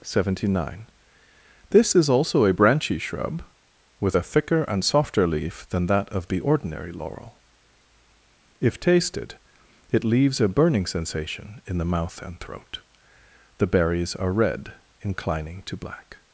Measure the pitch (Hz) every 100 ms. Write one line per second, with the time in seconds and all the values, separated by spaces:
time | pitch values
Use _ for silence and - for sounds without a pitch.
0 | - 104 98 92 104 92 71 95 110 _
1 | _ _ _ _ _ _ _ 202 233 185
2 | 143 127 160 151 104 92 107 147 - 80
3 | - - - 82 - _ _ _ _ _
4 | 98 90 - 156 - 160 151 98 - 147
5 | 147 - 87 78 78 - - 90 90 101
6 | 101 98 87 92 139 151 87 76 85 87
7 | 78 - 110 _ _ _ _ _ _ _
8 | _ _ _ _ _ _ 120 - - 175
9 | - - 58 - _ _ _ _ _ 113
10 | 110 120 139 135 107 113 170 120 90 87
11 | 82 80 80 - - 107 - 90 85 87
12 | 82 - - 87 - - - - _ _
13 | _ _ _ _ _ _ 95 92 85 87
14 | 87 - 92 98 104 62 - - _ _
15 | 101 92 - 80 78 92 - 92 82 -
16 | _ - _